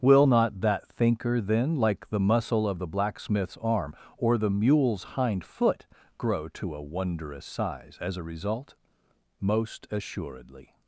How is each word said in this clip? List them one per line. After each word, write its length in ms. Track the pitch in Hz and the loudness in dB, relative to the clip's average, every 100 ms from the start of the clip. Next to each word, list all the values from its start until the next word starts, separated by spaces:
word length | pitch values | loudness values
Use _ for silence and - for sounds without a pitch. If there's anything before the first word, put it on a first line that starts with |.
Will 240 | 123 139 | 8 8
not 380 | 143 120 113 98 | 8 4 2 0
that 260 | 110 98 - | 0 0 -6
thinker 540 | - 117 117 120 120 | 0 2 2 0 -2
then, 340 | 101 110 139 160 | 0 0 0 2
like 320 | 110 101 - | 0 0 -4
the 120 | 107 | 0
muscle 460 | 98 117 - 110 107 | 2 2 2 0 0
of 140 | 90 | -2
the 80 | 87 | -4
blacksmith's 680 | 95 104 - - 104 92 - | -2 -4 -6 -2 -2 -2 -4
arm, 340 | 113 110 73 - - - | -2 -2 -4 -10 -20 -2
or 200 | 117 117 | 0 2
the 120 | 104 | 0
mule's 540 | 101 113 151 131 101 | 2 4 4 2 -2
hind 400 | - - 127 98 | -6 -2 0 -2
foot, 440 | - - 240 - - _ _ - | -6 -2 0 0 -12 _ _ -6
grow 300 | 120 90 80 | -2 -2 -4
to 240 | - 95 | -8 -6
a 80 | 73 | -6
wondrous 640 | 73 85 95 82 78 71 | -6 -4 -2 -4 -6 -10
size 520 | - - 98 67 - - | -10 -4 -4 -6 -14 -8
as 160 | 90 90 | -6 -6
a 60 | |
result? 520 | 82 82 101 113 143 _ _ _ _ _ _ _ | -8 -6 -4 -4 -8 _ _ _ _ _ _ _
Most 480 | 98 110 113 - - | 0 0 0 -8 -8
assuredly. 840 | 104 - - 76 64 62 67 - _ | -8 -6 -8 -8 -10 -16 -20 -20 _